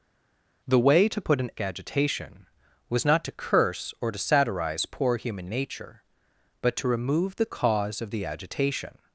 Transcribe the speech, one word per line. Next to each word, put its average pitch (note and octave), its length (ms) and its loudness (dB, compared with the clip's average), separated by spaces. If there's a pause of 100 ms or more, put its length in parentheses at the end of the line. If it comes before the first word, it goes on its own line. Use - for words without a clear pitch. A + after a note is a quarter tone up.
(640)
The B2+ 140 4
way D3+ 300 6
to - 100 -2
put C#3 220 2
an B2 180 -4
agitation F#2+ 880 -4 (420)
was A#2+ 140 0
not D#3+ 220 4
to - 60 -6
curse - 680 0
or A2+ 120 -2
to G#2 60 -10
satirize G2+ 680 0
poor B2 320 0
human G2 320 -6
nature, A2 540 -8 (580)
but B2 160 0
to - 100 -4
remove C#3 480 0
the A3+ 100 0
cause G#2+ 560 -2
of A2 80 -6
the G#2 160 -4
agitation. F#2 720 -4 (160)